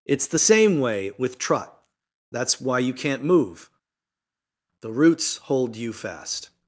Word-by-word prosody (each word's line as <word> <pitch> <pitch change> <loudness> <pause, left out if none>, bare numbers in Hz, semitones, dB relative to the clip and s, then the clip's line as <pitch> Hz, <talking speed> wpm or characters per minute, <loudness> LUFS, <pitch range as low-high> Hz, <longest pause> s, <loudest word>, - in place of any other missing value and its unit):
It's 140 0 0
the 160 - 0
same 215 0 +6
way 105 -6 -2
with 125 0 -5
Trot. - - -2 0.6
That's - - -1
why 130 -1 -1
you 125 +1 -1
can't 135 +2 -4
move. 100 - +1 1.1
The 110 - -11
roots 160 +6 +2
hold 125 -5 -2
you 115 -1 -7
fast." - - -9
130 Hz, 145 wpm, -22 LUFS, 120-155 Hz, 1.1 s, same